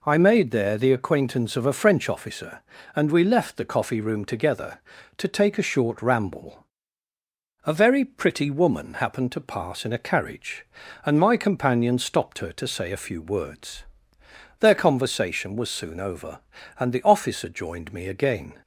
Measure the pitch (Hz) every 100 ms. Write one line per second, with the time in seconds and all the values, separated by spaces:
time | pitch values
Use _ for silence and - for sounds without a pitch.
0 | - 151 190 233 139 113 101 107 131 127
1 | - 151 131 131 113 131 127 135 214 180
2 | - 110 113 - - - _ - - -
3 | 151 170 180 240 - - - 120 - 113
4 | 107 107 101 117 151 120 - - _ -
5 | - - 190 - 208 202 - - 117 -
6 | 117 120 98 - - - _ _ _ _
7 | _ _ _ _ _ _ - 156 226 277
8 | 254 - 180 - 147 139 175 80 - -
9 | 127 - 127 - - 101 87 98 110 120
10 | - 160 85 - - - - - - -
11 | - 147 196 240 208 175 139 120 120 123
12 | - 165 - - 82 - - - 87 98
13 | - 87 78 98 71 - - - - _
14 | _ _ - - - _ 214 202 175 131
15 | 131 - 92 - 95 107 113 - 85 85
16 | 98 82 80 80 _ - - - 123 123
17 | 202 202 - - 85 - 85 87 82 92
18 | 92 95 139 104 67 -